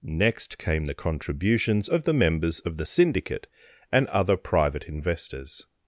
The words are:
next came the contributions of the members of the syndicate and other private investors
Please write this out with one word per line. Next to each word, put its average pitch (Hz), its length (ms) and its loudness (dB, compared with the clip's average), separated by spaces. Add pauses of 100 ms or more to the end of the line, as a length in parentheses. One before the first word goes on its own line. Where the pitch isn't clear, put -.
next 160 540 -2
came 80 280 0
the 71 80 -4
contributions 98 920 0
of 165 200 0
the 160 80 2
members 82 480 2
of 82 180 -6
the 78 100 -4
syndicate 139 640 0 (440)
and 135 160 4
other 95 280 2
private 73 500 0
investors 76 800 -6 (220)